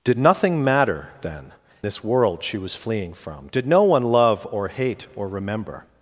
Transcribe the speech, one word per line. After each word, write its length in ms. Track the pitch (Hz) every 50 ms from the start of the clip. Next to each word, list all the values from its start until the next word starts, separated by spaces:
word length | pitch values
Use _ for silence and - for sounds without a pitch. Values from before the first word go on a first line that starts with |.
| _
Did 140 | 127 120
nothing 460 | 120 135 160 196 - - 185 175 156 139
matter, 460 | 131 131 143 135 110 85 76 76 - - -
then, 300 | - 82 78 73 67 73 - _ _ _ _ _
this 220 | - 104 - - -
world 400 | 110 123 127 120 101 85 82 -
she 140 | - -
was 160 | 101 92 92 -
fleeing 380 | - - 113 113 107 95 85 85
from, 340 | - - 82 78 71 67 -
did 160 | - 131 123
no 160 | 135 165 185 208
one 200 | 196 165 131 123
love 440 | 117 117 120 120 117 107 - - -
or 200 | - 101 101 95
hate 380 | - - 131 127 104 - - - -
or 120 | 110 101
remember? 580 | 95 98 98 98 101 107 110 98 76 69 65 - _ _ _